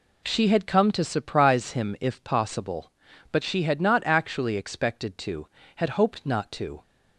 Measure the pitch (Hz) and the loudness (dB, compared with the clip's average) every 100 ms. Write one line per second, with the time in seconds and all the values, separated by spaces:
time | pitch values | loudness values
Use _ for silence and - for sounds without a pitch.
0 | _ _ - - 220 214 - 190 208 190 | _ _ -6 2 4 4 4 4 4 2
1 | 165 151 - 151 139 127 - 131 107 101 | -2 -4 0 4 6 4 0 -4 -4 -2
2 | 127 - - 123 110 - 95 85 - _ | -4 -4 -2 -2 0 -6 -6 -10 -10 _
3 | _ - _ 156 - 190 160 147 196 240 | _ -20 _ -4 -2 -2 0 0 2 2
4 | 156 160 - - 120 104 - - 123 - | 4 2 2 -4 -2 -2 -6 -4 -4 -2
5 | 110 - - 80 78 _ - - 165 - | -10 -8 -8 -8 -10 _ -20 -6 -4 2
6 | 220 - 143 113 - - 85 76 _ _ | 0 0 -4 -4 -4 -8 -8 -10 _ _
7 | _ | _